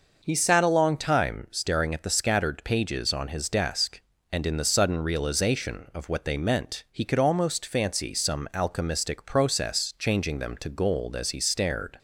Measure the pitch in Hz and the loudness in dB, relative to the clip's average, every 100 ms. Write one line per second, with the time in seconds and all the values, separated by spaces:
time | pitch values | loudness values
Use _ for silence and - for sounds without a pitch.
0 | _ _ - 156 - 175 170 165 156 151 | _ _ -2 0 6 6 6 6 6 4
1 | - 147 71 55 - - - 80 80 78 | 2 4 2 -2 -8 -4 0 2 2 0
2 | 98 - 117 107 82 73 - 113 113 67 | 0 0 2 2 2 -2 -2 -2 0 -2
3 | 62 69 69 78 73 107 80 - - - | -2 -2 -4 -4 -2 0 0 -2 -4 -6
4 | _ _ _ 87 80 78 73 - 95 85 | _ _ _ -2 0 0 2 4 4 2
5 | 80 80 73 71 98 127 - 53 - 78 | 0 0 0 0 0 0 -4 -10 -12 -12
6 | 73 80 - 71 90 123 - - - - | -4 -4 -2 -2 0 0 -4 -12 -12 -8
7 | 110 127 139 175 170 - - 127 101 - | -2 2 2 2 -2 -4 -4 -2 0 -2
8 | 62 - - 73 71 92 90 - 85 78 | -4 -2 -2 -2 -4 -2 -2 -2 -2 -2
9 | - 76 - 139 139 - 57 - - - | -4 -6 -2 0 2 0 -2 -2 -4 -4
10 | - 104 85 71 60 60 78 71 95 76 | 0 0 0 -4 -6 -6 -10 -2 0 0
11 | 60 62 - - - - 92 67 90 - | -2 -4 -6 -2 -2 0 0 -2 -6 -12